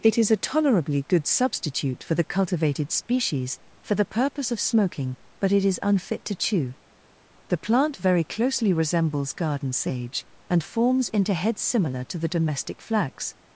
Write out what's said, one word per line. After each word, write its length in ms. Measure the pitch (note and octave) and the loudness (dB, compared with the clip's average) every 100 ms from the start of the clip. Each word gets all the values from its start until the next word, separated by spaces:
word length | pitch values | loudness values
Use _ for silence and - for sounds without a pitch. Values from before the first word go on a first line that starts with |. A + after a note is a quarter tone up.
It 140 | A3 A#3 | 4 4
is 140 | G#3+ | 2
a 60 | G#3+ | 2
tolerably 640 | - D4+ D4+ G#3 D3+ C#3+ | 0 2 4 2 2 -2
good 240 | - F3 - | 2 0 2
substitute 760 | - B3+ - D3+ - C#3 B2+ | 0 0 -2 -6 -2 -4 -4
for 120 | - | -2
the 80 | E3 | -2
cultivated 680 | - F#3+ F#3+ D#3+ D#3 C#3+ D3 | 0 -2 -2 0 0 0 -2
species, 680 | - - B3 - C#3 B2+ - - - | -4 -2 -2 0 -2 -4 -8 -14 -20
for 100 | - | -4
the 100 | G3+ | 0
purpose 480 | G3+ G#3+ C#4 - B3+ | 0 0 -2 -2 -4
of 80 | A#3 | -4
smoking, 560 | - A3+ F#3+ - C3 B2+ - - | 0 2 2 -2 -6 -6 -14 -4
but 120 | F#3+ | 2
it 120 | G3+ | 4
is 160 | G3 F#3 | 2 0
unfit 420 | G#3 G3 - G#3 | 0 0 0 -8
to 100 | - | -6
chew. 380 | G3 - G3 B2+ C3 _ _ _ _ _ - - | -6 -2 0 -2 -8 _ _ _ _ _ -20 -4
The 80 | E3+ | -4
plant 380 | - A#3+ D4+ C#4 | 2 2 2 0
very 260 | F#3 F3+ | 2 2
closely 500 | D#3+ - B3 - G#3+ | 0 -2 -2 0 0
resembles 580 | D#3+ D#3+ F3 D#3+ C#3+ C#3 | 2 2 2 0 0 -4
garden 420 | - E3 C#3+ C3+ | -4 -2 -2 -2
sage, 520 | B2+ D3+ B2+ A#2+ - - - - | -4 -4 -4 -6 -8 -10 -20 0
and 140 | F3 | 0
forms 440 | - A#3 A#3+ C4 B3 | 0 0 2 2 0
into 260 | G#3 G3 | 0 0
heads 260 | E3+ G3 A3 | 0 0 -2
similar 420 | - A#3 D3+ B2+ | -2 0 0 -2
to 120 | B2+ E3 | -6 -4
the 100 | D#3+ | -2
domestic 540 | E3+ D#3+ C#3+ - - | 0 0 -2 -6 -10
flax. 540 | - A3 C#3 - - - _ | -2 -2 -2 -4 -10 -10 _